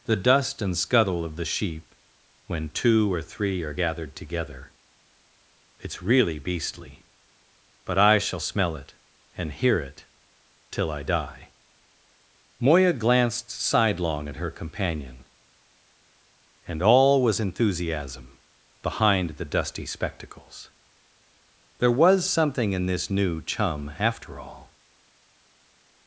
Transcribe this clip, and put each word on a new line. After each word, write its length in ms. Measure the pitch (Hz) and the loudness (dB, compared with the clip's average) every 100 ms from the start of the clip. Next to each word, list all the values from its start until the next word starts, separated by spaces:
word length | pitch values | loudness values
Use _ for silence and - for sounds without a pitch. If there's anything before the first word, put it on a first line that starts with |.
The 100 | - | 0
dust 480 | 107 117 139 123 - | 0 4 4 2 -4
and 120 | 98 | -4
scuttle 480 | 87 - 120 101 87 | -2 2 2 2 0
of 120 | 82 | -4
the 100 | 76 | -6
sheep 480 | 82 - 101 78 - _ _ _ _ _ - | -6 -4 -4 -6 -14 _ _ _ _ _ -6
when 220 | 82 80 | -6 -4
two 440 | - 120 110 104 | 0 2 4 2
or 80 | 87 | -2
three 400 | 78 - 101 92 | -6 -4 -4 -2
are 140 | 76 | -4
gathered 420 | 73 85 80 78 | -2 -2 -4 -8
together; 560 | - 73 85 78 67 69 _ _ _ _ _ _ _ _ _ _ _ | -10 -6 -6 -6 -10 -18 _ _ _ _ _ _ _ _ _ _ _
it's 260 | - - | -12 -8
really 360 | 87 131 95 78 | 0 2 2 -2
beastly, 640 | 80 90 - - 69 67 _ _ _ _ _ _ _ _ | -4 -4 -6 -10 -18 -20 _ _ _ _ _ _ _ _
but 140 | - 90 | -2 4
I 200 | 104 107 | 6 4
shall 200 | - 87 | 0 -6
smell 380 | - 104 87 78 | -4 -2 -2 -4
it 180 | 69 _ _ _ _ - | -12 _ _ _ _ -8
and 140 | 82 | -8
hear 300 | 73 127 95 | 0 0 0
it 240 | 69 - - _ _ _ _ _ _ | -2 -14 -20 _ _ _ _ _ _
till 180 | - 82 | -6 -4
I 140 | 76 | -4
die." 460 | 71 85 69 67 - _ _ _ _ _ _ _ _ _ _ _ | -2 -2 -4 -14 -20 _ _ _ _ _ _ _ _ _ _ _
Moya 320 | 120 175 185 | 4 6 4
glanced 580 | 139 110 123 120 - - | 2 4 4 4 -2 -10
sidelong 800 | - - 131 113 87 85 76 73 | -8 0 2 2 2 0 -2 -4
at 80 | 71 | -6
her 140 | 82 | -6
companion, 760 | - 78 - 92 80 67 64 - _ _ _ _ _ _ _ _ _ _ _ _ _ | -6 -10 -4 -2 -2 -8 -14 -20 _ _ _ _ _ _ _ _ _ _ _ _ _
and 160 | - 80 | -10 0
all 400 | 95 127 139 139 | 6 6 6 4
was 200 | 123 101 | 4 2
enthusiasm 1000 | 101 - 110 87 85 78 69 - 64 _ _ _ _ _ | -2 2 0 2 -2 -4 -6 -12 -18 _ _ _ _ _
behind 480 | - - 107 95 85 | -6 2 4 4 0
the 140 | 76 | -4
dusty 400 | 78 87 78 - | -2 -2 -2 -8
spectacles. 840 | 73 - 80 - - - - - - _ _ _ _ _ _ _ _ _ _ _ | -10 -4 -6 -6 -18 -18 -20 -20 -20 _ _ _ _ _ _ _ _ _ _ _
There 120 | 123 | 2
was 340 | 120 170 190 | 6 6 6
something 460 | - - 156 131 107 | 2 0 0 0 0
in 160 | 95 92 | 0 0
this 240 | 90 - | -2 -2
new 300 | 98 95 80 | 0 0 -2
chum 500 | 76 - 98 76 73 76 | -6 -2 -2 -2 -6 -2
after 400 | 110 120 - 69 | -2 -2 -12 -12
all. 340 | 67 - - _ _ _ _ _ _ _ _ _ _ _ _ _ | -12 -16 -20 _ _ _ _ _ _ _ _ _ _ _ _ _